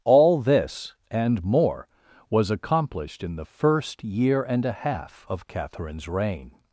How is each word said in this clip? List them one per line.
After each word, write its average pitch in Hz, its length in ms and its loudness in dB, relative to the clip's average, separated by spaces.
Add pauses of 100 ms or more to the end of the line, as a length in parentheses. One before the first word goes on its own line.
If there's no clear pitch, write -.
All 147 380 6
this, 117 540 0 (160)
and 113 320 0
more, 101 440 0 (440)
was 107 180 2
accomplished 107 720 -4
in 87 120 -6
the 78 100 -8
first - 580 -2
year 127 380 0
and 123 240 -2
a 123 60 -2
half 107 560 -8
of 95 200 -8
Catherine's 80 600 -10
reign. 87 520 -6 (140)